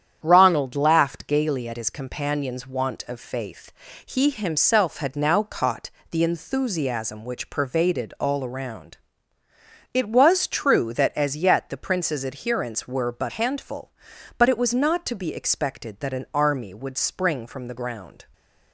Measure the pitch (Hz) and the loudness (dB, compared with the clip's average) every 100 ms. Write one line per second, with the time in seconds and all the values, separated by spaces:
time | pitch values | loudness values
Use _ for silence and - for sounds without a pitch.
0 | _ _ 156 180 190 160 135 139 151 160 | _ _ 6 8 8 6 0 2 4 6
1 | 139 - - 147 151 135 117 117 113 - | 4 -2 0 2 2 -2 -4 -6 -6 -6
2 | 135 - 147 147 135 123 131 127 131 113 | -8 -4 -2 -2 -2 -6 -6 -2 -2 -4
3 | - 120 - 123 101 85 - - - - | -10 -10 -6 -4 -4 -10 -20 -20 -20 -20
4 | - 254 285 262 202 156 - 220 175 - | -6 0 0 0 -2 0 2 4 2 -2
5 | 139 147 147 180 214 - 135 113 - _ | -4 0 2 2 0 -2 -2 -2 -12 _
6 | _ 165 165 170 - 269 254 175 131 117 | _ 0 0 0 -2 -2 -2 -2 -2 -2
7 | 110 107 117 123 - - 131 160 175 143 | -4 -8 -8 -8 -6 -4 0 2 2 0
8 | 110 - 143 143 127 127 131 107 80 - | -6 -4 -2 -2 -4 -6 -6 -8 -14 -20
9 | _ _ _ _ _ _ - - _ 254 | _ _ _ _ _ _ -20 -20 _ -2
10 | 208 233 294 370 - - 285 208 117 120 | 2 6 6 6 -2 -2 2 4 2 2
11 | 135 - 143 147 180 143 _ 139 - 185 | 0 2 -2 2 4 4 _ -12 -4 -2
12 | 165 147 131 131 - 233 123 107 - 131 | -2 -4 -4 -6 -4 -2 -2 -6 -4 -2
13 | 120 120 123 - 233 277 - 92 - _ | -2 -2 -6 -2 -4 -4 -6 -10 -10 _
14 | - - - - 233 240 240 247 294 339 | -20 -20 -20 2 2 4 0 2 0 0
15 | - 202 175 - - - 139 - 113 101 | -4 -6 -6 -4 -6 -2 -4 -4 -12 -6
16 | 135 131 127 147 147 139 104 101 135 135 | -6 -4 -4 0 2 0 -6 -8 -8 -4
17 | - - 180 139 113 139 120 120 123 113 | -6 -2 -2 -2 -6 -10 -8 -6 -6 -6
18 | 85 104 - _ _ _ _ | -12 -20 -20 _ _ _ _